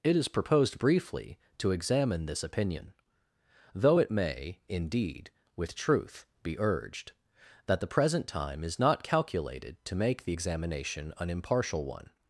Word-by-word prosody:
It 165 +3 +5
is 160 -5 +3
proposed 150 -4 +3
briefly 170 +8 +1 0.2
to 95 - +2
examine 95 - +1
this 75 -2 -4
opinion, 95 -8 -3 0.8
though 145 - +7
it 165 - +4
may, 90 -3 -3
indeed, 100 +5 -3 0.3
with - - -5
truth - - 0 0.2
be 80 +1 -5
urged 105 -1 -2 0.6
that - - +3
the - - -3
present 155 +4 +2
time 70 0 -5
is 85 0 -5
not - - +5
calculated 65 0 -1
to - - -6
make 120 +7 0
the 85 - -3
examination 80 -3 -4
an 85 0 -4
impartial 90 -2 -1
one. 70 -2 -10
90 Hz, 145 wpm, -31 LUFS, 80-125 Hz, 0.8 s, though